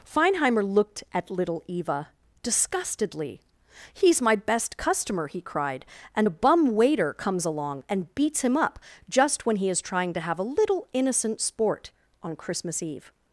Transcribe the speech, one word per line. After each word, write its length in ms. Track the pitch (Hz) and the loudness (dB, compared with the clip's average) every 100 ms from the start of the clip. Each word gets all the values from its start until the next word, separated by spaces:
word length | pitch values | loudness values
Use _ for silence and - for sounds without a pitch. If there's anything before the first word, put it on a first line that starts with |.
Feinheimer 600 | - 302 339 370 277 226 | -4 2 2 2 2 2
looked 400 | 202 196 208 - - | 2 2 2 -6 -6
at 160 | 180 - | -6 -4
Little 320 | 185 175 165 - | -4 -2 -4 -6
Eva 420 | 180 165 143 151 _ _ _ | -6 -4 -4 -6 _ _ _
disgustedly. 960 | 247 220 - 370 359 - 208 151 143 95 _ _ _ - - | -2 0 0 -2 -6 -4 -4 -4 -10 -10 _ _ _ -20 -20
"He's 280 | - 359 330 | 4 4 6
my 140 | 233 | 4
best 420 | 214 208 226 - - | 2 2 -2 -2 -4
customer," 500 | 320 381 - 185 147 | -2 -2 -2 -4 -4
he 140 | 185 | -8
cried, 440 | - 160 143 131 - - - | -6 -4 -4 -6 -12 -20 -6
"and 120 | - | 0
a 60 | 214 | 0
bum 440 | 160 262 339 277 | 4 4 6 4
waiter 380 | 214 247 285 151 | 4 4 4 0
comes 320 | - 208 185 | -2 -2 -2
along 400 | 170 151 143 139 - | -2 -4 -6 -8 -4
and 260 | 196 160 | -4 -4
beats 280 | - 302 - | -2 0 0
him 140 | 254 277 | 0 2
up 220 | 285 - - - - | 0 -4 -20 -20 0
just 380 | 254 277 - 233 | 2 2 2 0
when 100 | 214 | 0
he 120 | 190 | 0
is 120 | 175 | -2
trying 320 | - 185 180 | -2 -2 -2
to 60 | 170 | -4
have 180 | 165 165 | -4 -4
a 40 | |
little 460 | 208 311 427 381 - | -2 0 2 0 -2
innocent 480 | 262 262 247 220 220 | -2 0 0 -2 -4
sport 500 | - - 220 - - _ _ _ | -6 0 0 0 -8 _ _ _
on 140 | 170 156 | -10 -8
Christmas 460 | - 175 170 160 | -6 -6 -6 -6
Eve. 300 | 160 139 - _ _ | -8 -10 -14 _ _